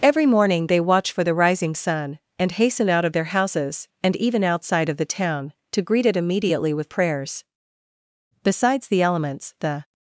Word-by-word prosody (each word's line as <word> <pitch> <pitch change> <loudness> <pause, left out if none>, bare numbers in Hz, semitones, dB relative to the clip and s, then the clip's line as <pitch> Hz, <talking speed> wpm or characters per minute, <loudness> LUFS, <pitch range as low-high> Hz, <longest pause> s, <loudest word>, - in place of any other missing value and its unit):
Every 295 +2 +6
morning 205 -9 +4
they 175 +1 +3
watch 185 +2 +2
for 180 - -1
the 170 -1 0
rising 175 -2 +2
sun, 155 -3 -4 0.2
and 180 0 +1
hasten 230 0 +2
out 170 -1 +3
of 165 - -1
their 165 +3 -2
houses, 165 -7 -1
and 185 0 +2
even 230 -1 0
outside 170 -2 0
of 155 - -3
the 160 - -1
town, 155 -5 -4 0.2
to 205 - 0
greet 230 +7 +2
it 210 -4 +3
immediately 175 -3 0
with 150 0 -5
prayers. 155 -8 -3 1.0
Besides 245 +7 +1
the 190 -3 +2
elements, 160 -6 -2
the 150 -1 -5
175 Hz, 180 wpm, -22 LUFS, 160-195 Hz, 1.0 s, Every